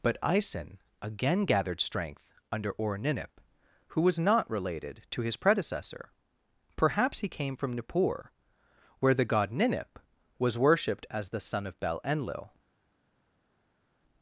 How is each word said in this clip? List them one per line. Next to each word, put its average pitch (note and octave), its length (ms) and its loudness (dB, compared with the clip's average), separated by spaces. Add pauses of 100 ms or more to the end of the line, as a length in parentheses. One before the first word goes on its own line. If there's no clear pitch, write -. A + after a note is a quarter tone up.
But A#2 200 2
Isin E3+ 560 0 (220)
again B2+ 440 0
gathered F#2 340 0
strength D#2+ 440 -4 (280)
under G#2+ 280 -4
Ur G#2+ 180 -2
Ninip, A#2 440 -6 (480)
who D#3+ 120 0
was F3 160 4
not G3 320 2
related E2+ 640 -4
to - 100 -4
his A#2 160 -2
predecessor. - 760 0 (680)
Perhaps G#3 420 2
he G3+ 80 -4
came C#3 300 -4
from B2+ 180 -4
Nippur, C#3 560 -2 (680)
where C3+ 140 4
the B2+ 120 4
god G#2 260 2
Ninip D#3 480 -2 (380)
was B2 200 2
worshipped C3+ 540 4
as G#2+ 180 -4
the G#2+ 120 -4
son G2+ 260 0
of F#2+ 120 -10
Bel E2+ 260 -2
Enlil. C3+ 480 -4 (1700)